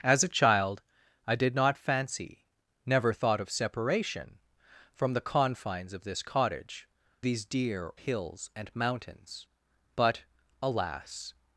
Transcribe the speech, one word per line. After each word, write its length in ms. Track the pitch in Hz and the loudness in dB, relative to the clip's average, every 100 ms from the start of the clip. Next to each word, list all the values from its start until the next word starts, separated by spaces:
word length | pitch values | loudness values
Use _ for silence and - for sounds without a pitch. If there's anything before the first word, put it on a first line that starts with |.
As 200 | 131 135 | 4 4
a 40 | 185 | 4
child 540 | - 123 104 98 101 _ _ _ _ - | 4 6 6 2 -4 _ _ _ _ -2
I 80 | |
did 180 | 117 127 | 2 2
not 220 | 131 135 139 | 4 2 0
fancy, 680 | - 131 135 - - - _ _ _ _ | -2 -2 -2 -8 -10 -14 _ _ _ _
Never 280 | - 131 117 | 2 4 4
thought 260 | 107 120 107 | 2 2 2
of 100 | 95 | -2
separation 880 | - 110 - 117 202 - - - - _ _ _ - - | -4 -4 -2 -2 0 -2 -8 -12 -18 _ _ _ -20 -20
From 200 | - 131 | -4 -2
the 80 | 120 | 0
confines 720 | - 147 131 120 107 90 90 | 0 2 2 0 -6 -6 -8
of 100 | 95 | -10
this 200 | 101 92 | -6 -8
cottage, 640 | - 139 120 71 - - - _ _ _ | -2 0 0 -2 -10 -16 -16 _ _ _
These 240 | 127 117 104 | -4 -4 -4
dear 460 | 131 123 98 85 - | -2 -2 -4 -8 -8
hills 540 | - 117 85 85 - | -6 -4 -6 -10 -14
and 160 | - 104 | -12 -10
mountains, 720 | 117 120 123 - - - - - _ _ _ _ | -2 -2 -2 -10 -18 -18 -18 -18 _ _ _ _
But, 280 | - 117 - - _ _ _ | 2 2 2 -12 _ _ _
alas! 760 | 135 113 87 71 - - - _ _ | -2 0 -2 -6 -12 -14 -14 _ _